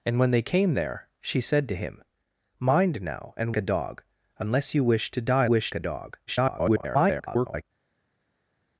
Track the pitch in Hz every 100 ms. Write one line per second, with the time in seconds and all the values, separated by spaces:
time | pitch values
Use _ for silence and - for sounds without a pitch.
0 | - 120 127 120 113 180 196 113 73 60
1 | - _ - 135 - 147 139 87 87 52
2 | _ _ _ _ _ _ 127 147 190 117
3 | 87 62 - - 117 110 95 90 57 -
4 | _ _ _ _ 104 127 - 147 123 113
5 | - - 117 131 120 117 - - 85 69
6 | - - - - 131 - 104 110 - 139
7 | 185 - - 120 123 - - _ _ _
8 | _ _ _ _ _ _ _